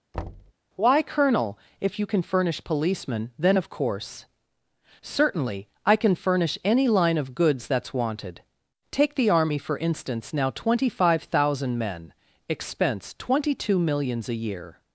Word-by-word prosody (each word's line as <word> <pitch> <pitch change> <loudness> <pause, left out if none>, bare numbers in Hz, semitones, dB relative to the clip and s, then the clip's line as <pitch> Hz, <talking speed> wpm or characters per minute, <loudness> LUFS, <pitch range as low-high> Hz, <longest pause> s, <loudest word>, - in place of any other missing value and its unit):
"Why, 255 +9 +5
Colonel, 240 - +1 0.2
if 195 +1 -2
you 210 - -1
can 200 -3 0
furnish 175 -3 0
policemen, 145 - -2
then 185 +5 +4
of 190 - 0
course," - - -5 0.7
"Certainly, 130 - -1 0.2
I 210 +2 +7
can 210 -4 +3
furnish 180 -3 0
any 250 +6 +4
line 170 -7 +4
of 130 -4 -4
goods 150 -8 +2
that's 130 0 -2
wanted. 110 -7 -4 0.5
Take 290 +1 +2
the 245 -7 +2
army, 160 -4 +3
for 150 0 -4
instance, 145 -8 -4
now 135 -3 +1
twenty 235 - 0
five 170 -6 +3
thousand 140 -4 0
men; 90 -8 -6 0.4
expense, 100 - -3
twenty 285 +3 +1
two 200 -7 0
millions 145 - -1
a 120 - -2
year. 105 -6 -7
160 Hz, 145 wpm, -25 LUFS, 125-205 Hz, 0.7 s, I